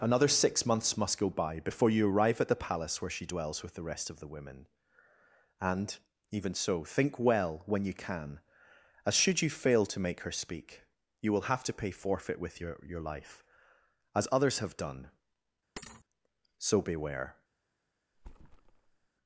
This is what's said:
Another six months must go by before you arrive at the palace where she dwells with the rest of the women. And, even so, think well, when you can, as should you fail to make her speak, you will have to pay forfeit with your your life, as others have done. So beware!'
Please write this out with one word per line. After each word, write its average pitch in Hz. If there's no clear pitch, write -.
Another 123
six -
months 113
must 104
go 98
by 80
before 113
you 110
arrive 107
at 113
the 117
palace -
where 87
she -
dwells 80
with 87
the 92
rest 80
of 78
the 73
women. 71
And, 95
even 98
so, 87
think 139
well, 98
when 101
you 95
can, 76
as 104
should 180
you 160
fail 120
to -
make 87
her 87
speak, -
you 107
will 101
have 127
to -
pay 101
forfeit -
with 85
your 85
your 82
life, 76
as 104
others 135
have 104
done. 67
So 101
beware!' 73